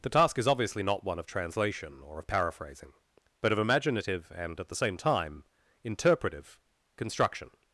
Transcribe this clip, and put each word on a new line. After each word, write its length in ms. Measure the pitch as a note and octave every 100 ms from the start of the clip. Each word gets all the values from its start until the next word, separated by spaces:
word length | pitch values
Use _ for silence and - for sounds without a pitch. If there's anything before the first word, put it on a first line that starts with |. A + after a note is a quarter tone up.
The 80 | B2+
task 300 | D3 E3 -
is 80 | A#2+
obviously 340 | C3 G#2+ G#2+
not 220 | G2 G2+
one 160 | G2 E2+
of 80 | E2
translation 720 | G2+ E2+ A2 G#2 G2 D2+ C2+
or 160 | C#2+ D#2
of 100 | -
paraphrasing, 680 | G2 E2+ - D2 C#2+ - _ _ _ _ _
but 100 | A2+
of 80 | G#2+
imaginative 720 | A2 C#3 D3+ A2+ G2 F#2 -
and, 260 | E2+ E2+ E2
at 100 | F2+
the 60 | -
same 200 | A#2+ F2+
time, 480 | D#3 A#2 D#2+ D2+ - _ _ _
interpretive 760 | A#2 G#2 F3 E3 F#2+ D2 - - _ _ _ -
construction. 540 | A2+ - A#2 - C2 _ _